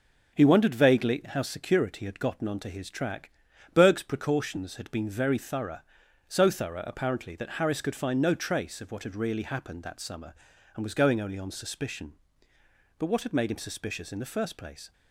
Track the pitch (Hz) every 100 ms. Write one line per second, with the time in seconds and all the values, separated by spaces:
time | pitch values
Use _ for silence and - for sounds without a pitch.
0 | _ _ _ - 143 185 214 117 135 127
1 | 120 123 - 143 127 - - 185 110 -
2 | 98 - 131 - 107 101 101 95 90 -
3 | 120 101 - _ _ _ - - 185 -
4 | - 139 - 147 - 98 92 - 98 117
5 | 107 101 135 127 - 135 101 80 _ _
6 | _ _ _ - 190 - 87 87 - -
7 | 131 123 - 82 117 - 160 143 - -
8 | 139 127 160 170 - 165 85 - 104 104
9 | 110 95 113 110 - 135 - 87 87 -
10 | - 85 80 - - _ _ - 107 117
11 | 143 117 101 95 95 - - - 135 -
12 | 76 - _ _ _ _ _ _ _ _
13 | 160 226 240 143 117 104 - - 107 -
14 | 85 101 127 214 202 - 82 73 - _
15 | _